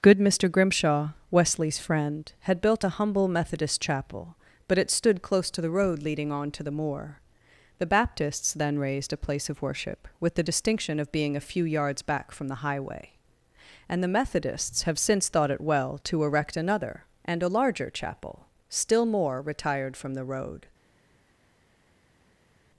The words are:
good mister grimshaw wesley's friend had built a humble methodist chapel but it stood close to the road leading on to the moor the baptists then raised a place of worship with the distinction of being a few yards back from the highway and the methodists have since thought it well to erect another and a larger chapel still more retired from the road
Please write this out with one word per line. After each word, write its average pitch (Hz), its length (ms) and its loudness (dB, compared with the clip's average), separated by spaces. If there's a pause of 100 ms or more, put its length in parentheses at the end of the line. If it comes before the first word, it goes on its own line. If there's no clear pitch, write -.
good 202 160 10
mister 196 300 4
grimshaw 160 600 2 (200)
wesley's 165 480 2
friend 151 540 -2 (100)
had 185 180 0
built 214 260 2
a 180 120 0
humble 202 320 0
methodist 170 540 -2
chapel 135 560 -6 (280)
but 185 120 4
it - 120 2
stood 208 320 4
close - 280 0
to - 100 -6
the 165 100 -2
road 175 320 0
leading 147 300 -2
on 147 200 -4
to 147 120 -10
the 143 80 -4
moor 147 460 -6 (640)
the 180 60 0
baptists 196 680 0
then 147 260 0
raised 139 320 -2
a 151 60 -2
place 143 320 -4
of 147 120 -6
worship - 460 -6 (100)
with 170 180 0
the 165 140 2
distinction 170 520 0
of 147 100 -4
being 147 260 0
a 147 140 -8
few 175 140 0
yards 147 380 -2
back 143 280 -4
from - 180 -8
the 131 140 -8
highway 143 480 -6 (760)
and 175 120 0
the 185 140 0
methodists - 680 -2
have 160 160 0
since 202 280 2
thought 151 220 2
it 139 100 -2
well 143 440 0
to 160 180 0
erect 147 340 0
another 170 500 -2 (180)
and 170 180 -2
a 180 60 2
larger 220 420 0
chapel - 560 -10 (220)
still - 360 2
more 170 380 0
retired 139 540 -4
from 135 180 -8
the 131 100 -6
road 131 440 -8 (2000)